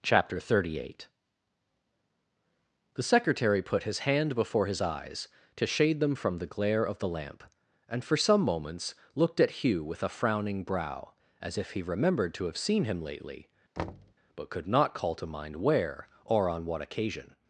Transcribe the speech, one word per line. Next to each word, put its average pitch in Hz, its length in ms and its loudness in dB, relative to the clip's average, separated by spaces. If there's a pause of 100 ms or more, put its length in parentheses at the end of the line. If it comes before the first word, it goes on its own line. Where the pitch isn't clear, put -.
Chapter 95 360 4
thirty 85 380 2
eight - 320 -10 (1900)
The 127 80 -4
secretary 131 580 4
put 98 220 0
his 107 160 -4
hand 143 340 0
before 110 320 2
his 98 160 -4
eyes 76 460 -4 (300)
to 110 100 2
shade 156 320 2
them 143 160 2
from 90 220 -2
the 85 100 -4
glare 107 360 0
of 98 140 -2
the 98 100 -2
lamp, 78 360 -6 (440)
and 123 160 -4
for 156 140 2
some 208 240 4
moments 85 540 -2 (180)
looked 160 260 0
at - 220 4
Hugh 92 220 2
with 80 180 -6
a 98 80 -2
frowning 104 540 0
brow, 80 500 -4 (260)
as 90 160 -6
if - 180 -4
he 95 100 -4
remembered 95 500 0
to 95 120 -4
have 82 120 -4
seen 208 280 0
him 98 140 -2
lately, 73 500 -10 (840)
but 76 140 -10
could 85 180 -8
not 131 260 2
call 85 220 -2
to - 120 -8
mind 76 280 -8
where, 90 540 0 (160)
or 104 240 2
on 82 160 -4
what 82 160 -4
occasion. 95 520 -6 (160)